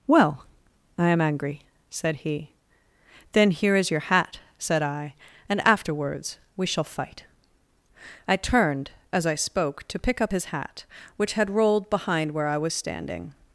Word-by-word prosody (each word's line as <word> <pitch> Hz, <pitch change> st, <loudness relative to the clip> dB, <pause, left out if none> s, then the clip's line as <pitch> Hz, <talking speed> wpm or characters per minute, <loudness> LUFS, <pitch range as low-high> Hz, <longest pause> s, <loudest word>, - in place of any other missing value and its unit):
"Well, 320 Hz, +4 st, +6 dB, 0.5 s
I 175 Hz, 0 st, +4 dB
am 170 Hz, -1 st, +4 dB
angry," 145 Hz, -2 st, -1 dB, 0.3 s
said 160 Hz, -2 st, -2 dB
he. 150 Hz, +2 st, -6 dB, 0.8 s
"Then 210 Hz, -2 st, +7 dB
here 195 Hz, +4 st, +2 dB
is 190 Hz, -2 st, +3 dB
your 160 Hz, -, +2 dB
hat," 180 Hz, +2 st, +2 dB, 0.2 s
said 160 Hz, -2 st, 0 dB
I, 145 Hz, -1 st, -4 dB, 0.3 s
"and 200 Hz, 0 st, 0 dB
afterwards 160 Hz, -10 st, +1 dB, 0.2 s
we 185 Hz, -1 st, -1 dB
shall 175 Hz, -3 st, 0 dB
fight." -, -, -9 dB, 1.0 s
I 190 Hz, -, +5 dB
turned 155 Hz, -, +1 dB, 0.2 s
as 180 Hz, -2 st, +1 dB
I 160 Hz, -, +2 dB
spoke 150 Hz, -1 st, -2 dB
to -, -, -6 dB
pick 255 Hz, -1 st, -1 dB
up 215 Hz, -3 st, 0 dB
his 185 Hz, -2 st, -1 dB
hat, -, -, -8 dB, 0.3 s
which 210 Hz, 0 st, -1 dB
had 215 Hz, -1 st, +1 dB
rolled 210 Hz, -1 st, +3 dB
behind 165 Hz, -7 st, 0 dB
where 150 Hz, -1 st, -2 dB
I 150 Hz, 0 st, 0 dB
was 160 Hz, +1 st, -2 dB
standing. 85 Hz, 0 st, -6 dB
165 Hz, 160 wpm, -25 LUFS, 150-200 Hz, 1.0 s, Then